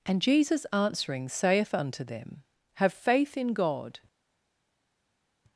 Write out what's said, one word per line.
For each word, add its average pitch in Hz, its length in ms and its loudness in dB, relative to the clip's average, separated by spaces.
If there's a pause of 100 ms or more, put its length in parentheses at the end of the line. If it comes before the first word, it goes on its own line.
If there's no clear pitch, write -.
And 190 160 0
Jesus 294 520 2
answering 151 560 -2
saith 196 440 2
unto 143 300 -4
them, 117 400 -12 (320)
"Have 196 180 2
faith 277 440 0
in 247 160 -2
God. 143 480 -4 (1500)